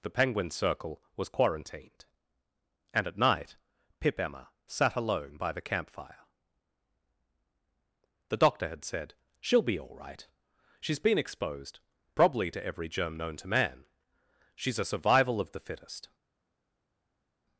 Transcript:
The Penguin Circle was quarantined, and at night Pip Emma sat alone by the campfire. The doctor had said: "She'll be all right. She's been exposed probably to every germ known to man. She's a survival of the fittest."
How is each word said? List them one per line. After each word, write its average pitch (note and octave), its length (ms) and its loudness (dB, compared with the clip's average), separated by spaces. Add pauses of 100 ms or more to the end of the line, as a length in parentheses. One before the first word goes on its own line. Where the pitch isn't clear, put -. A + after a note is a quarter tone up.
The - 60 -6
Penguin G#2+ 400 0
Circle E2 500 -2 (160)
was F#2+ 140 -4
quarantined, D#2+ 760 -2 (880)
and G#2+ 140 2
at F2 140 -6
night A2 360 2 (440)
Pip - 200 0
Emma D2 300 -6 (160)
sat - 300 0
alone E2+ 420 -2
by E2+ 140 -2
the E2+ 100 -8
campfire. - 540 -8 (2250)
The - 80 0
doctor C3+ 300 4
had D#2+ 160 -10
said: D#2 300 -6 (260)
"She'll A#3+ 220 4
be A2+ 180 -2
all C2 160 -14
right. C#2+ 300 -14 (540)
She's - 200 -4
been G#3+ 200 4
exposed D2 640 -6 (340)
probably C3 340 4
to - 160 -6
every E2+ 240 -4
germ E2 260 -2
known D#2+ 220 -4
to - 100 -12
man. F2+ 380 0 (720)
She's B2 240 -4
a G2 60 0
survival A#2+ 540 2
of F2+ 120 -4
the - 80 -10
fittest." - 500 -14 (1500)